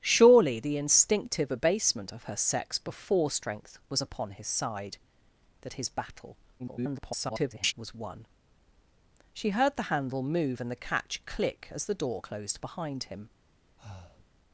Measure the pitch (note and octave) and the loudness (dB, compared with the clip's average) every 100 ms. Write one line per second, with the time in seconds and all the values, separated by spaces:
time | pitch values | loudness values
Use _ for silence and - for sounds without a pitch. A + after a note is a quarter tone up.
0 | - - A#3 B3 D#3+ A2+ D3 D3 D3 - | 2 10 12 12 8 0 -2 -2 4 4
1 | - G#3+ C#3+ - C#3 A#2+ E3 G#3 - A#2 | 6 2 0 -2 -2 2 2 2 0 -2
2 | G2 A2 - G#2 - C3 - - - - | -8 -12 -8 -2 0 -2 -4 -8 -8 -12
3 | - F#3+ D3 - - G#2+ - - _ C3+ | 0 2 2 0 -4 -8 -12 -20 _ -4
4 | - - G#2+ F#2+ G#2+ - C3 G#2 G2+ - | -4 -6 -8 -8 -6 -4 -4 -4 -8 -12
5 | _ _ _ _ _ _ C3 - A#2+ - | _ _ _ _ _ _ -12 -8 -6 -6
6 | A#2+ - - - _ _ B2 - C3 C3 | -8 -14 -18 -18 _ _ -10 -4 -4 -4
7 | - A#2+ C#3 - C#3 - - - A2+ A2+ | -6 -6 -6 -4 -4 -2 -4 -4 -12 -10
8 | G#2+ G#2+ A2 _ _ _ _ _ _ _ | -10 -10 -18 _ _ _ _ _ _ _
9 | _ _ - - G#3+ G3+ C4+ - G3 D3+ | _ _ -20 -4 -2 2 2 2 -2 -2
10 | C3 C3+ C3 E3+ D3 B2 B2 B2 - C3+ | 0 -2 0 0 0 -2 -4 -6 -4 -4
11 | - - - - F3 - - - - G3 | -4 -12 -8 -2 -2 -4 -12 -8 -6 -2
12 | C3+ G2 - G#2+ G#2 - D3 - D#3+ C3+ | -2 -4 -8 -10 -8 -8 -10 -8 -6 -6
13 | - F#2+ G#2+ _ _ _ _ _ G#2+ F#2 | -8 -12 -14 _ _ _ _ _ -18 -16
14 | E2+ - - _ _ | -18 -20 -20 _ _